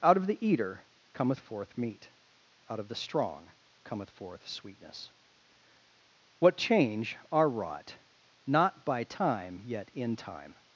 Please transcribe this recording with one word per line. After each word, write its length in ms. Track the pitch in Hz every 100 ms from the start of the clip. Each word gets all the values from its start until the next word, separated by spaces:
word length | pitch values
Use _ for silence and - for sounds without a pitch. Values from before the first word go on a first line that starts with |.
Out 140 | 170 190
of 100 | 190
the 100 | 208
eater 420 | 220 151 95 98 - _ _
cometh 260 | - 131 131
forth 380 | - 107 101 -
meat; 320 | 117 101 - _ _ _ _ _ _
out 100 | 110
of 80 | 104
the 80 |
strong 560 | 113 - 156 107 71 85 - _ _
cometh 260 | - 110 98
forth 380 | - 92 87 -
sweetness. 640 | - 101 98 80 - - _ _ _ _ _ _ _ _ _ _ _ _ _
What 180 | 175 -
change 600 | - 226 123 107 117 - -
are 180 | 156 156
wrought, 480 | 117 87 73 - - _ _ _ _ -
not 360 | 147 185 -
by 200 | - 123
Time, 580 | 117 - 156 110 92 92
yet 280 | 117 110 98
in 220 | - 120
Time! 400 | 113 - 80 76 - _